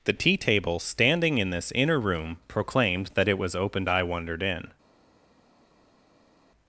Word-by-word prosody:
The - - +3
tea 175 +4 +4
table 100 - +1
standing 155 - +3
in 95 -5 0
this 85 0 -5
inner 140 +5 +3
room 85 -7 -4
proclaimed 100 -4 0
that 95 - +2
it 100 -2 +3
was 95 -2 -4
open 95 +1 -3
I 90 +1 +3
wandered 85 -1 -6
in. 95 -4 -4
95 Hz, 145 wpm, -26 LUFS, 90-120 Hz, -, tea